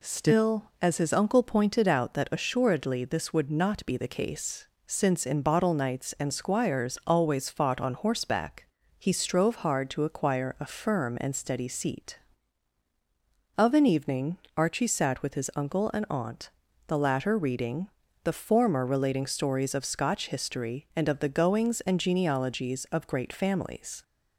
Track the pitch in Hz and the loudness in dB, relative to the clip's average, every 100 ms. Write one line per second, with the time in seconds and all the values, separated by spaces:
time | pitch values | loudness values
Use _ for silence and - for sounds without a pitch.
0 | - - 233 220 220 220 - _ 175 170 | -8 0 4 6 4 0 -6 _ 0 2
1 | 165 - 208 254 240 214 208 233 196 139 | 2 2 4 4 4 2 4 4 4 4
2 | 120 - 135 - - 247 254 156 135 127 | 0 -2 -2 -2 -2 0 2 2 0 -4
3 | 123 160 - 160 143 151 190 208 - 123 | -2 -4 0 -2 0 0 0 -2 -4 -4
4 | - - - - - - - _ - - | -4 -4 -6 -6 -8 -10 -16 _ -8 0
5 | 196 175 123 147 143 165 180 156 135 131 | 2 2 0 0 2 4 2 2 0 -4
6 | - - 143 - - 202 226 135 123 - | -8 -4 -4 -4 -2 0 0 0 -2 -6
7 | - 170 160 135 - - 143 127 135 123 | 2 4 4 0 -4 -2 0 0 -4 -2
8 | 214 233 - 101 78 - _ _ _ _ | -2 -2 -2 -2 -2 -12 _ _ _ _
9 | 196 180 - 180 208 233 165 135 135 - | -2 0 0 2 2 2 -2 0 -2 -2
10 | 151 - 147 131 131 - 147 - - 208 | -2 0 0 0 -2 -6 -12 -6 -2 0
11 | 120 120 139 139 - 127 123 - 156 - | 0 -2 -4 -4 -4 -4 -4 -4 -4 -6
12 | - - _ _ _ _ _ _ _ _ | -12 -18 _ _ _ _ _ _ _ _
13 | _ _ _ _ _ - 226 302 277 156 | _ _ _ _ _ 2 4 6 6 4
14 | 143 131 139 185 - - 165 - 233 - | 0 -2 -2 -6 -8 -2 0 0 -2 2
15 | 143 131 143 - 135 - 143 185 214 214 | 0 0 -4 -4 -4 -4 -2 -2 -2 -4
16 | 208 139 113 - - _ _ _ - 151 | -4 -4 -6 -10 -18 _ _ _ -4 0
17 | 143 131 190 220 147 123 117 135 196 _ | 2 2 0 0 0 -2 -4 -4 -8 _
18 | _ _ 165 - - 220 240 139 127 135 | _ _ -4 -4 2 4 4 2 0 0
19 | 135 135 135 - 143 131 135 139 - - | 0 0 -4 -2 -2 0 -2 -2 -4 -2
20 | 143 202 - 135 - 131 117 127 _ - | -2 -2 -4 -6 -6 -6 -6 -8 _ -2
21 | 151 143 147 139 175 208 233 226 - 185 | 0 0 -2 2 2 2 0 -2 0 0
22 | 185 180 180 135 131 117 127 131 - 165 | 2 2 2 0 -2 -4 -6 -6 -4 -4
23 | - 135 - - 190 190 - - - - | -2 -4 -4 -2 -2 0 -4 -10 -12 -16
24 | _ _ _ | _ _ _